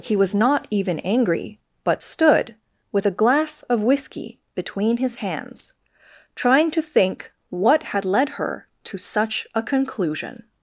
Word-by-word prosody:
He 215 - -1
was 195 0 +2
not 250 +8 +2
even 195 -5 -1
angry, 210 -1 -1 0.2
but - - 0
stood, 305 -8 +3 0.4
with 200 0 0
a 205 - +3
glass 300 - +2
of 240 -3 0
whiskey 270 +6 -1 0.2
between 220 +4 -1
his 250 -1 -1
hands, - - -1 0.6
trying 275 +6 +4
to 320 - 0
think 305 - 0 0.2
what 230 +13 +3
had 200 -7 -3
led 235 +10 +2
her - - -6 0.2
to 195 - -8
such 215 +3 -1
a 225 - 0
conclusion. 230 - -3
225 Hz, 145 wpm, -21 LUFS, 200-270 Hz, 0.6 s, trying